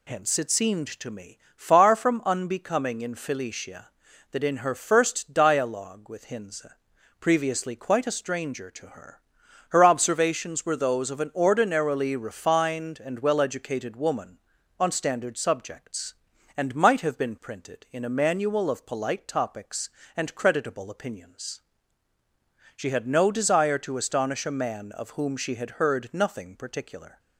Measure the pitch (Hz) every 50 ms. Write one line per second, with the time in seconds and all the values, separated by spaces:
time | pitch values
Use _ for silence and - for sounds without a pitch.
0 | _ - 120 107 - - - - 156 - - - 226 226 208 170 147 - - _
1 | - 123 107 98 90 - - _ _ _ _ _ - - 165 170 190 208 220 220
2 | - 247 240 226 - 196 180 180 185 175 190 185 _ - 170 151 135 127 117 113
3 | 117 120 117 - - - 143 135 131 117 104 - - 95 92 - - _ _ _
4 | _ _ - - _ _ - 135 139 143 139 120 117 135 123 - - - 220 233
5 | 247 - - - - - 139 160 151 156 151 143 127 117 110 101 98 92 92 104
6 | 107 107 113 104 - - 131 113 104 98 - - - - - _ _ _ _ _
7 | _ _ _ _ - 170 165 151 139 131 123 - - 127 117 - - - 190 240
8 | 247 240 - - - - 180 175 165 147 127 - 95 92 _ - - 90 - 82
9 | - - - _ _ _ _ _ _ _ - - _ _ - 170 175 175 170 147
10 | - - 165 151 165 165 160 - - 175 165 151 - 165 156 131 139 127 127 127
11 | 131 127 139 131 156 156 _ 180 175 185 208 226 233 196 165 156 151 147 143 139
12 | 139 135 135 127 110 110 - - - 160 160 165 160 160 160 160 160 160 156 -
13 | - 135 127 117 123 147 147 147 143 135 135 131 - - 139 127 123 120 107 117
14 | 143 160 143 110 90 92 90 _ _ _ _ _ _ _ _ _ 185 180 - -
15 | - 147 127 120 117 123 113 - - 170 156 127 - - 82 - _ _ - -
16 | - - _ _ _ _ _ _ _ _ _ - 139 135 120 147 175 220 269 -
17 | - 156 131 - 135 120 107 - - - 113 92 _ - - _ - _ - 123
18 | 120 120 123 135 147 156 175 190 202 208 208 214 196 151 123 - _ - 123 110
19 | 107 113 175 202 _ - - 156 123 - - 110 101 _ - - - - _ _
20 | - - _ - 160 147 - - - 196 160 147 120 120 95 104 95 101 101 -
21 | - 127 113 90 90 85 _ - - - - - _ _ _ _ _ _ _ _
22 | _ _ _ _ _ _ _ _ _ _ _ _ _ - _ - - 135 135 123
23 | 110 123 139 156 185 208 202 226 208 - 196 165 156 151 143 139 - - 131 127
24 | 117 - - 139 135 135 139 - - 151 143 135 127 120 110 104 104 101 - -
25 | 117 - - - 147 143 139 127 - - 123 110 123 117 - - 160 151 135 127
26 | 120 117 - 175 202 190 - 107 90 90 98 - 127 127 - 147 - - - 87
27 | 80 80 - _ _ _ _